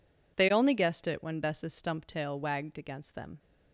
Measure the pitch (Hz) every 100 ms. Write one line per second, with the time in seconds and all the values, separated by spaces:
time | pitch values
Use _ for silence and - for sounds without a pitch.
0 | _ _ _ - 190 208 269 233 170 165
1 | - 156 160 160 151 156 165 - 175 160
2 | - 165 143 143 147 143 151 147 139 135
3 | - - - 156 _ _ _